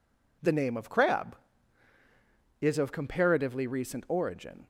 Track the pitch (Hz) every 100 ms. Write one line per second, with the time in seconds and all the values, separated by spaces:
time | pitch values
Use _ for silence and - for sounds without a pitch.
0 | _ _ _ _ 170 151 135 117 107 -
1 | 285 - - - _ _ _ _ _ _
2 | _ _ _ _ _ _ 147 147 139 -
3 | 143 - 175 160 135 127 127 131 123 127
4 | - 175 139 85 64 50